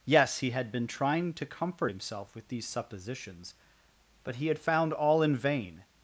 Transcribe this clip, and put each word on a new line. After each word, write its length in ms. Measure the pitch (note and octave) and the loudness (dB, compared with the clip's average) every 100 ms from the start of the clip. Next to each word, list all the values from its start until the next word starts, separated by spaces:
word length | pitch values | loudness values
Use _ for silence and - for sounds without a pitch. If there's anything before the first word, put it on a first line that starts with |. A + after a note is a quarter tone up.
Yes, 360 | - D3 C3 - | 6 6 6 2
he 120 | C3 | -2
had 200 | B2 A#2 | -2 -4
been 160 | A#2+ A#2+ | -4 -4
trying 460 | - C#3 D#3+ F3 | -2 0 0 -2
to 120 | D#3+ | -4
comfort 480 | D3 - E3+ F3 B2+ | -10 -4 -6 -2 -4
himself 480 | F#2+ - G#2+ G2+ | -4 -8 -10 -10
with 140 | A2+ - | -16 -10
these 180 | A#2+ - | -8 -4
suppositions: 880 | A#2+ - G2+ F#2+ C3 - F2 F2+ - _ _ _ _ _ _ | -6 -6 -10 -10 -10 -12 -14 -18 -18 _ _ _ _ _ _
but 140 | - B2 | -10 -4
he 100 | D#3 | -2
had 120 | D3+ | 0
found 320 | - D#3+ D#3+ | 2 2 2
all 320 | D3+ D3 D#3+ | 2 4 6
in 140 | D#3 C3 | 6 4
vain. 480 | C3+ C#3+ F#2 D#2+ - _ | 2 0 -4 -12 -20 _